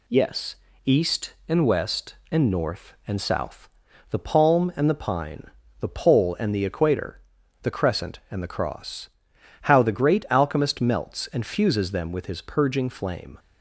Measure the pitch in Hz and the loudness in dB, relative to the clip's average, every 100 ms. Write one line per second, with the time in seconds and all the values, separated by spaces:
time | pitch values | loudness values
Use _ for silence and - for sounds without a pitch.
0 | _ 123 110 - - - _ _ - 139 | _ 0 0 -6 -12 -16 _ _ 0 2
1 | 170 - - - - 165 135 90 92 - | 0 -6 -8 -16 -2 2 4 2 0 -6
2 | - - _ 160 127 92 80 87 - - | -10 -20 _ 0 2 0 -2 -6 -16 -16
3 | - 101 - 90 62 - - _ _ - | -6 -6 -2 -2 -4 -12 -20 _ _ -20
4 | _ - - 160 156 170 180 165 147 151 | _ -6 0 4 4 4 0 0 0 0
5 | - 87 76 - - - _ - - - | -4 -4 -6 -12 -18 -20 _ -8 -8 2
6 | 175 127 90 85 107 104 98 - 156 127 | 6 6 4 -2 -2 0 -2 0 2 2
7 | - - _ _ _ _ 123 - 139 107 | -4 -14 _ _ _ _ -8 0 0 0
8 | 87 - _ 98 87 - 80 - - - | -8 -12 _ -8 -8 -4 -4 -6 -14 -16
9 | - _ _ _ - - - 139 113 101 | -18 _ _ _ -20 -8 4 4 4 2
10 | 139 208 - 127 139 147 143 - 120 104 | 2 2 2 2 2 2 -2 0 0 0
11 | - - - 120 113 - 208 107 92 95 | -4 -12 -8 -6 -4 0 2 2 -2 -4
12 | 82 90 - 87 - - 143 135 127 - | -4 -6 -6 -10 -4 0 0 0 -4 -4
13 | 95 85 - - _ _ | -6 -6 -12 -20 _ _